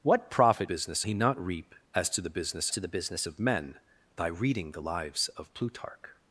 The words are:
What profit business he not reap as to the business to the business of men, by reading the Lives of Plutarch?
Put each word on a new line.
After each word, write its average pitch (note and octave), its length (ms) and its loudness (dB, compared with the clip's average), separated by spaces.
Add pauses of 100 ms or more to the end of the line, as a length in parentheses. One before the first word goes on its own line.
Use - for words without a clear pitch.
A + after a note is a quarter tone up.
What A3+ 280 4
profit A2+ 400 6
business - 400 -4
he G#2+ 120 -2
not A2+ 260 2
reap F2 360 -6 (180)
as F2+ 160 2
to - 120 -2
the E2+ 100 -4
business E2+ 400 -4
to - 120 -2
the F2+ 100 -6
business F2 380 -4
of D#2+ 120 -10
men, F#2 420 -2 (360)
by E2+ 120 -2
reading F2+ 440 -2
the D#2+ 80 -10
Lives D#2 520 -4
of - 260 -14
Plutarch? - 580 -8 (160)